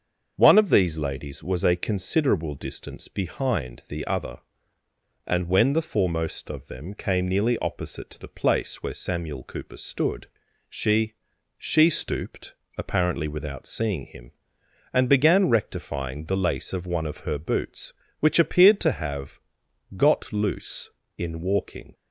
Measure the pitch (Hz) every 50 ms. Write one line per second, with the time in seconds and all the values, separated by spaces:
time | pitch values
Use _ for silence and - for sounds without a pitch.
0 | _ _ _ _ _ _ _ - - 143 170 208 214 180 131 104 92 85 78 82
1 | 73 71 69 67 - 71 69 - - 87 92 87 98 90 90 - - - 107 95
2 | - - - 160 151 143 107 82 82 76 73 71 - 67 - - - 71 67 65
3 | - - _ 104 92 82 - - 135 131 117 80 64 64 60 - - - 80 78
4 | - - 95 92 73 64 62 - _ _ _ _ _ _ _ _ _ _ _ _
5 | _ _ _ _ _ - 90 90 90 85 90 95 117 139 139 160 - - - 107
6 | 95 87 82 82 82 80 - - - - 78 69 - _ 65 64 73 90 104 -
7 | - 107 92 92 90 92 92 98 107 120 120 - - 82 - - 85 - - -
8 | - _ - - - - _ - - 131 98 67 - - - - - 71 67 -
9 | - - 90 85 85 80 71 65 64 - - 76 - _ - - - - - -
10 | 160 131 69 62 - _ _ _ _ _ _ _ _ _ - - - 110 107 110
11 | 110 - _ _ _ _ _ _ _ _ _ _ - - - 156 160 170 - -
12 | - - 73 67 90 - - - - - - _ _ _ _ - 85 - - 95
13 | 90 90 76 69 78 76 73 76 73 71 69 65 - - - - 117 110 95 76
14 | 62 - - 64 58 60 _ _ _ _ _ _ _ _ _ _ _ _ - 131
15 | 127 123 139 131 135 156 175 196 196 147 117 107 - _ - 87 - - 76 69
16 | 67 64 65 73 80 80 98 98 92 85 71 65 - - - 90 87 90 85 82
17 | 80 78 73 - - 80 76 71 78 - 120 92 64 - _ - - - _ _
18 | _ _ _ _ - 156 - - 151 - - 180 180 196 214 - - 160 - -
19 | 82 73 71 71 69 - - _ _ _ _ _ _ _ _ _ _ _ - 92
20 | 135 147 151 - - - 107 104 104 98 71 - - - - - - - _ _
21 | _ _ _ - 87 82 82 82 82 92 101 98 - - - - 55 64 67 _
22 | _ _